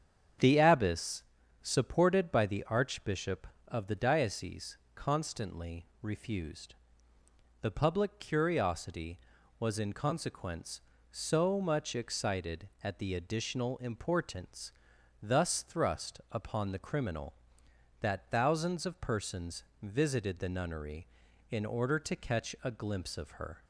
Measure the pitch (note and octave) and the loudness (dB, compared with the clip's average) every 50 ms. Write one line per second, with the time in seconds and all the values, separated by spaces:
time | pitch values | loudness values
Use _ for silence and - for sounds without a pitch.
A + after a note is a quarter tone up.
0 | _ _ _ _ _ - _ - - B2+ C#3+ D3 D3+ E3 E3+ C3 G#2+ F2 E2 - | _ _ _ _ _ -20 _ 6 6 8 8 10 10 10 10 8 6 2 2 0
1 | - - - - - _ _ _ _ _ - _ - - - C#3+ B2 - - - | -4 -6 -8 -8 -12 _ _ _ _ _ -20 _ -6 0 2 2 2 2 4 6
2 | F3 F3+ F3 F#3+ F#3 E3+ - A#2+ G#2+ F#2+ G2+ G2+ - - A2 A#2+ C#3 - - - | 6 8 6 4 2 4 4 4 4 4 0 -4 -2 0 2 2 2 0 -4 -6
3 | - A2 F#2+ - - G2 F#2 - - - - - - - - A#2 G2 G2 G#2+ F#2+ | -2 -4 -4 -2 -2 -4 -4 -4 -6 -18 -20 -20 -12 -6 -4 -4 -2 -2 -2 0
4 | A#2+ B2 D3 D#3+ C3 G2+ - - - F2 F2 F2 - - - _ _ _ _ - | 2 2 4 4 2 0 -2 -6 -8 -10 -10 -10 -12 -14 -14 _ _ _ _ -6
5 | - C#3 C#3+ D#3 D3+ - - - A2 F2+ E2+ F2+ E2+ E2+ E2+ F2 - _ _ _ | -2 0 0 0 -2 -6 -6 -6 -6 -6 -6 -8 -8 -8 -8 -10 -12 _ _ _
6 | - G#2+ G#2 - - - G#2+ F#2+ E2 D2 D#2 - - - - _ _ _ - - | -6 -6 -6 -6 -4 -4 -4 -4 -4 -6 -10 -12 -16 -18 -20 _ _ _ -20 -20
7 | _ _ _ - _ _ _ - _ _ _ _ - A2+ - - C#3+ D#3+ E3 G3+ | _ _ _ -20 _ _ _ -20 _ _ _ _ -6 -4 0 2 2 2 2 2
8 | G#3 G3+ - - - - D#3 D3+ D#3 F3 F3 C#3+ G2+ F2+ E2+ - - G2 F2 E2+ | -2 -2 -4 -14 -6 -2 0 2 2 2 2 2 2 2 0 -2 -6 -10 -8 -8
9 | E2 E2 E2+ - - - - _ _ _ _ _ A#2 A2+ G2+ A2 G#2+ G2+ - - | -8 -8 -10 -14 -18 -20 -20 _ _ _ _ _ -2 0 0 0 -2 -4 -4 -2
10 | - D3 D3+ D#3+ - A#2+ - - - F#2 E2+ E2 - - - - _ - - _ | -2 -2 -2 -2 -6 -8 -8 -6 -6 -6 -6 -6 -8 -12 -14 -14 _ -20 -20 _
11 | _ _ - - - - - D#3 E3+ F#3 G3 G3+ G3 E3+ D3+ D3+ - - - A#2+ | _ _ -12 -8 -2 2 4 4 4 4 2 0 0 2 0 0 0 -2 -4 -4
12 | A2+ - - - - A2 G2 F#2 F2 E2+ E2 D#2+ F2+ G2 _ _ - G#2 F#2+ - | -4 -4 -4 -2 0 0 0 0 -2 -4 -6 -6 -8 -18 _ _ -6 -6 -4 -4
13 | G#2 F#2+ F#2 F2 E2+ - A2 A2 - - - C3 A#2+ B2 C3 - B2 B2 A2 - | -4 -2 -2 -2 -2 -2 -4 -4 -2 -2 -2 -2 -2 -2 -2 -4 -6 -8 -8 -6
14 | - - E3+ F3 E3 - - F#2 F2+ - - - - - - - _ _ - - | -2 0 0 0 0 -2 -10 -12 -12 -12 -14 -14 -14 -14 -16 -20 _ _ -20 -20
15 | - - _ - - G#2 B2 D3 F3 - - - - - - E3 D3 F#2+ D#2 - | -20 -20 _ -14 -2 2 4 4 4 2 0 -4 -4 -6 0 2 2 2 2 -2
16 | - - - - - _ - A2+ - - - G#2+ G2+ G2 F#2+ F#2 - - - D3 | -6 -12 -12 -16 -18 _ -8 -8 -6 -2 -2 -2 0 0 -4 -6 -6 -2 -2 0
17 | C3 G2+ D#2+ D2+ C#2+ - - - - - - - _ - _ - - _ _ - | 0 0 -2 -4 -6 -8 -12 -18 -20 -20 -20 -20 _ -20 _ -20 -20 _ _ -2
18 | - G#2 G2 F#2+ - _ - A#2 B2 D3 D#3+ D#3+ D#3+ F3 F3+ D#3+ - F#3 E3 _ | -2 -2 -2 -2 -4 _ 0 2 4 4 2 2 0 -2 -2 -2 -4 -6 -6 _
19 | - - A#2 G#2 - - - F2+ F2 F2 - - - _ _ _ - G2+ G2+ C3 | -4 -2 -2 -2 -2 -4 -6 -6 -6 -6 -8 -10 -14 _ _ _ -12 -4 0 0
20 | D#3 D3+ C3+ B2 G2 G2+ F2+ F2+ G2 F2+ F#2 F2+ F2+ E2+ D#2+ D#2 D2 D2+ D2+ D#2+ | 2 2 2 0 0 -2 -4 -2 -4 -2 -2 -2 -2 -4 -4 -6 -6 -8 -8 -10
21 | F2+ - - - - - - _ - _ B2+ A2 G#2 G#2+ A2+ A#2+ B2 B2+ D3+ D#3 | -12 -16 -20 -20 -20 -20 -20 _ -10 _ -4 -2 -2 -2 0 -2 0 0 0 -2
22 | - - F#3 - - - A#2+ A2+ - - - - - C3+ A2+ - A2 G#2 G#2 F#2 | -2 -4 -6 -6 -2 0 0 0 0 -4 -12 -6 -8 -8 -6 -4 -4 -2 -2 -2
23 | E2+ - - - D#2 - - - E2 D#2+ D#2+ - _ | -4 -6 -8 -8 -10 -10 -8 -10 -10 -10 -10 -14 _